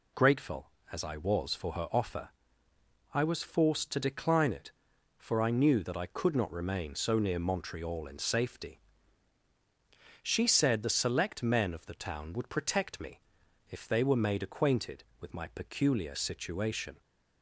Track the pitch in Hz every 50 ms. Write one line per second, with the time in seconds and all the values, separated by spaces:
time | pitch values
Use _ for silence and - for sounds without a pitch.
0 | _ _ _ - 131 135 143 135 - - 80 67 - _ _ _ _ - - 80
1 | - 80 78 78 78 95 104 90 67 - - - - 87 78 90 85 - - 120
2 | 113 - - - - - _ _ _ _ _ _ _ _ _ _ _ _ _ _
3 | _ _ - 143 151 160 170 - - - - 170 160 156 151 - - - - 143
4 | 131 135 135 - - 160 165 160 156 131 90 71 - - _ _ _ _ _ _
5 | _ _ _ _ - - 117 113 110 113 120 123 139 151 139 107 82 87 87 87
6 | 90 - _ - - 180 147 131 104 - 78 87 87 92 98 92 82 73 69 -
7 | - - 113 113 104 98 90 85 85 90 92 87 - - - 82 82 82 85 80
8 | 78 69 69 71 - - - 117 123 123 - - - - - _ _ _ _ _
9 | _ _ _ _ _ _ _ _ _ _ _ _ _ _ _ _ _ _ - _
10 | - - - - _ - - - 233 233 - - - 135 117 107 104 113 - -
11 | - 123 120 139 185 214 - - 123 117 120 117 104 92 82 82 - - 85 _
12 | - 95 80 76 78 82 87 117 127 _ - 151 - - - 196 190 - - -
13 | - 67 - _ _ _ _ _ _ _ _ _ _ _ - - - - 113 113
14 | 131 139 135 120 107 104 101 95 95 - - - 156 143 131 110 - - - -
15 | - _ _ _ - - - 87 82 - - - 90 _ - - 139 143 135 107
16 | 82 73 69 - - - - - - - 85 90 107 110 107 - - - - -
17 | _ _ _ _ _ _ _ _